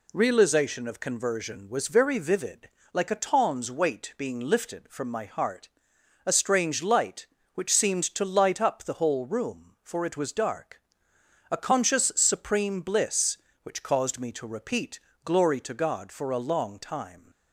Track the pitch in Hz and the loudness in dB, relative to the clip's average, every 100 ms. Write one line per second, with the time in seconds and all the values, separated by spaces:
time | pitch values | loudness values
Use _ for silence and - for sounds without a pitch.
0 | - 160 240 240 180 156 143 - 120 107 | -8 0 4 6 6 4 2 -4 -8 -6
1 | 139 120 123 113 107 95 98 127 - 196 | -8 -4 -2 -4 -8 -12 -8 -6 2 2
2 | 269 262 147 190 117 82 - _ _ 175 | 4 -2 0 -2 -2 -12 -20 _ _ -4
3 | 175 214 - 277 214 131 117 127 180 - | -2 -4 0 2 2 -2 -6 0 0 0
4 | - - 135 123 123 226 - 90 _ - | -16 -8 -6 -4 0 0 0 -14 _ -10
5 | 127 117 104 - 123 92 - _ _ _ | -6 -6 -8 -4 -4 -4 -20 _ _ _
6 | _ _ - - - 196 165 139 190 226 | _ _ 0 0 4 2 2 -2 2 2
7 | 107 - - _ _ - 190 - 208 185 | 2 -8 -20 _ _ -10 4 6 6 2
8 | 170 - 196 190 196 185 220 - - 135 | -2 -2 0 4 4 4 0 -2 -8 0
9 | 160 135 127 226 170 85 87 _ - 170 | 2 2 -2 -4 -4 -8 -20 _ -8 -4
10 | 170 147 139 - 214 87 - - _ _ | -4 -4 -4 -2 -2 -4 -12 -20 _ _
11 | _ _ _ _ _ - - 262 240 262 | _ _ _ _ _ -6 2 2 4 2
12 | - - - - - 208 202 190 175 202 | 0 2 2 0 -2 0 0 -4 0 0
13 | 139 - - - _ _ - - - 135 | 0 0 -2 -4 _ _ -14 -12 -2 0
14 | 131 123 123 - 113 107 - 240 135 - | 0 -4 -10 -10 -12 -12 -4 -4 -4 -14
15 | _ _ - 180 170 135 - 123 160 107 | _ _ 0 4 4 2 -6 -4 -4 -4
16 | 95 - 139 123 123 165 110 101 - 151 | -10 -8 -4 -4 -2 -2 -2 -8 -10 -8
17 | 95 87 _ _ _ | -10 -16 _ _ _